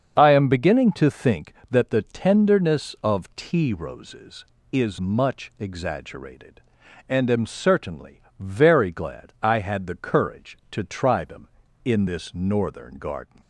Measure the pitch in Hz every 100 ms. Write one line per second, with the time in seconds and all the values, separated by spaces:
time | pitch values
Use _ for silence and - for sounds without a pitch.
0 | _ - 147 143 139 131 156 247 240 -
1 | 147 - 135 87 - _ - 123 117 113
2 | - - 185 208 208 202 165 151 - -
3 | 107 101 - - - 175 147 92 69 -
4 | - 120 - - - _ _ 135 117 92
5 | 92 110 135 - - _ 101 87 85 73
6 | 65 69 67 64 - _ _ _ _ -
7 | - 131 123 117 110 - 190 185 - 76
8 | 71 _ _ _ 98 98 156 160 95 82
9 | 78 60 - _ 110 113 95 101 90 87
10 | - 156 95 - - - _ - 95 -
11 | 135 110 - - - _ _ _ 131 110
12 | 95 85 - 87 95 104 87 67 60 67
13 | 76 69 64 _